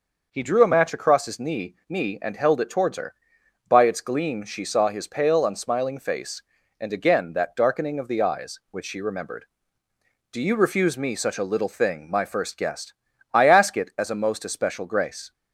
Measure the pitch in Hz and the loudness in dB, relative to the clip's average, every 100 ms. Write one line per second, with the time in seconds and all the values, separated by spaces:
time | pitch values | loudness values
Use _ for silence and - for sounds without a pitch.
0 | _ _ _ 135 127 208 220 165 160 - | _ _ _ -10 0 4 6 6 2 0
1 | - 143 - 107 135 139 90 _ _ 180 | 4 4 2 -8 -6 -6 -8 _ _ -6
2 | 113 98 107 104 151 143 117 185 180 - | -6 -6 -10 0 2 4 2 0 -2 -2
3 | - _ _ _ _ _ _ 123 120 - | -12 _ _ _ _ _ _ 6 6 2
4 | - 131 165 113 104 - 95 117 107 104 | -6 -4 -4 -6 -10 -10 -2 0 0 -2
5 | - - 147 160 117 98 - 120 131 135 | -10 -2 0 2 0 -4 -4 -4 -4 -6
6 | - 73 65 - _ _ _ _ 110 101 | -6 -6 -8 -16 _ _ _ _ -8 -2
7 | 160 151 87 85 85 - 117 - 151 147 | 2 2 0 -4 -4 0 0 0 -6 -8
8 | 123 113 101 67 - - _ 95 - 95 | -4 0 0 -2 -12 -18 _ -12 -10 -8
9 | 104 92 85 60 _ _ _ _ _ _ | -8 -8 -10 -14 _ _ _ _ _ _
10 | _ _ _ 117 156 233 180 190 180 127 | _ _ _ -6 -4 2 2 2 0 -2
11 | 139 104 113 104 95 107 101 - 110 80 | -6 -4 -4 -4 -4 -2 -2 -2 -2 0
12 | 78 101 92 107 90 - 85 71 - _ | 0 0 0 -4 -6 -4 -6 -6 -16 _
13 | _ _ _ 117 135 185 202 110 92 - | _ _ _ 4 8 8 6 -4 -6 -6
14 | 104 107 107 107 98 - 95 - 90 107 | -6 -2 -2 -2 -8 -4 -4 -4 -4 -2
15 | 82 - - _ _ | -2 -8 -20 _ _